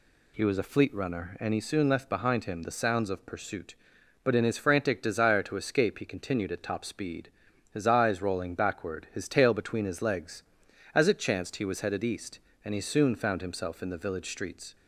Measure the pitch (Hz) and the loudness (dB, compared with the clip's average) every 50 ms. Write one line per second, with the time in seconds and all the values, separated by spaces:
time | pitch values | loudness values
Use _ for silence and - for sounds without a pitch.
0 | _ _ _ _ _ _ _ - 110 104 98 95 98 - - 143 143 - - 101 | _ _ _ _ _ _ _ 0 0 2 2 0 -4 0 4 4 4 4 2 -4
1 | 95 90 87 87 87 90 95 - 120 107 110 110 - - 151 156 147 139 135 127 | -4 -4 -4 -6 -8 -10 -10 -6 -2 0 0 0 -2 0 0 2 4 4 2 0
2 | - _ 104 95 107 127 123 110 - - 90 82 82 - - - - 117 117 117 | 0 _ -6 -2 0 0 0 0 -2 -4 -8 -6 -8 -10 -6 -2 -2 0 0 0
3 | 113 98 95 - _ - - - - - - - - - - _ _ _ _ _ | 0 -2 -4 -8 _ -14 -14 -12 -10 -10 -10 -10 -10 -14 -20 _ _ _ _ _
4 | _ _ _ _ _ - 120 120 117 117 110 - - 147 143 143 139 143 120 - | _ _ _ _ _ 2 2 4 4 2 0 2 4 4 4 6 4 2 -2 0
5 | - 117 98 110 113 113 107 101 92 - 104 95 - - - - 123 98 - - | -2 -4 2 4 4 6 4 4 2 -2 -6 -8 -8 -2 0 2 2 2 0 -6
6 | 101 - - 90 - - 139 120 98 85 87 - - - 92 85 - - - - | -14 -12 -12 -14 -4 -2 -2 -2 0 -2 -6 -8 -4 -6 -6 -6 -6 -12 -10 -10
7 | 101 90 82 85 82 - _ _ _ _ _ _ _ _ _ 107 95 117 117 120 | -8 -8 -8 -10 -12 -18 _ _ _ _ _ _ _ _ _ -2 2 4 6 6
8 | 117 110 101 90 98 101 95 92 90 87 87 - 107 98 - - - 85 80 76 | 6 4 2 0 0 0 0 0 -2 -4 -2 0 0 0 0 -4 -8 -8 -8 -8
9 | - - - 104 98 - - 147 131 120 107 101 - - - 113 104 95 87 - | -12 -10 -10 -10 -8 2 6 6 6 6 6 2 -2 -4 -4 -2 -2 -2 -4 -2
10 | 113 110 98 87 78 - - - _ _ _ _ _ _ _ _ - - _ 151 | -2 -2 -2 -2 -6 -10 -18 -18 _ _ _ _ _ _ _ _ -20 0 _ 4
11 | 156 185 208 - - - 107 92 90 - - - 107 95 92 - - 104 101 95 | 4 4 2 2 0 0 0 0 -2 -6 -6 -6 -4 -4 -4 -2 -2 -2 -2 0
12 | 113 120 104 80 - - - - _ _ _ _ _ 107 104 101 95 - - 147 | -2 -2 -4 -4 -8 -16 -18 -18 _ _ _ _ _ -6 -6 -4 -4 0 4 4
13 | 147 135 113 - - 107 95 82 90 90 80 - 92 82 82 - 92 92 90 82 | 4 4 2 0 0 -2 -2 -2 -4 -8 -6 -6 -6 -6 -6 -6 -6 -6 -6 -4
14 | 101 101 92 90 - - - - 104 85 - - - - - _ _ | -4 -4 -4 -4 -6 -8 -8 -8 -8 -8 -8 -14 -18 -20 -20 _ _